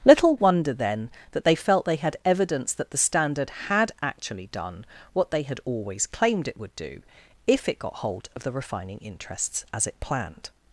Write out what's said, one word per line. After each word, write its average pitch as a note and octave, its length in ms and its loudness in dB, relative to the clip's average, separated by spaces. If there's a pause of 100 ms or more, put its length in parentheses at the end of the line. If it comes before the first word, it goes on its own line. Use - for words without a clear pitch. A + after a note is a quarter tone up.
Little D4+ 320 10
wonder F3 380 4
then A2 360 -2 (220)
that - 120 -4
they E3 120 6
felt F#3+ 300 2
they E3 100 2
had D#3 300 -2
evidence F3+ 480 0
that - 180 -6
the D3 60 -4
Standard D3 540 0 (160)
had A3 240 0 (100)
actually G2 460 -8
done F2+ 380 -8 (280)
what F#3 180 0
they D3+ 120 -2
had C#3 220 -6
always G#2 420 -4
claimed G#3+ 400 0
it B2 100 -8
would G#2+ 180 -12
do C#2 260 -10 (460)
if C4 200 4
it - 120 -4
got - 160 -8
hold F#2 400 -6
of A#2 80 -12
the C3 80 -4
refining G#2 480 -8
interests - 760 -10
as - 140 0
it - 120 -10
planned. G2 520 -6 (220)